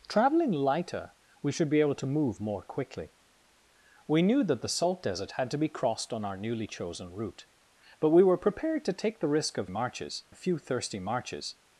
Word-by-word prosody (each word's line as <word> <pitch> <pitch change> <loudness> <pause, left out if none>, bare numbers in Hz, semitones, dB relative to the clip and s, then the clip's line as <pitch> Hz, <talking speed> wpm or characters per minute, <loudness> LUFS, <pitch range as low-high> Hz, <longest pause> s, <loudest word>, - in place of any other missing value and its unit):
Travelling 275 +6 +4
lighter, 140 +2 -1 0.3
we 145 - +1
should 150 +3 0
be 150 +1 +5
able 145 -2 +4
to 135 - -6
move 135 -5 0
more 105 -2 -4
quickly. - - -8 1.0
We 155 +2 +5
knew 235 +10 +5
that - - 0
the - - -5
Salt 180 +2 +1
Desert - - -4
had 130 - -2
to 145 - -1
be 155 +1 +1
crossed 110 - -2
on 105 - -4
our 100 -1 -5
newly 110 +1 -4
chosen 85 0 -9
route, 105 0 -9 0.5
but 155 - +4
we 170 +4 +10
were 185 -2 +6
prepared 305 - 0
to 195 - +1
take 215 +4 -3
the 160 - 0
risk 150 +1 +1
of 95 - -4
marches 105 -6 -5
a - - -23
few 180 -2 0
thirsty 125 -6 -4
marches. 100 -7 -5
145 Hz, 200 wpm, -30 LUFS, 110-180 Hz, 1.0 s, we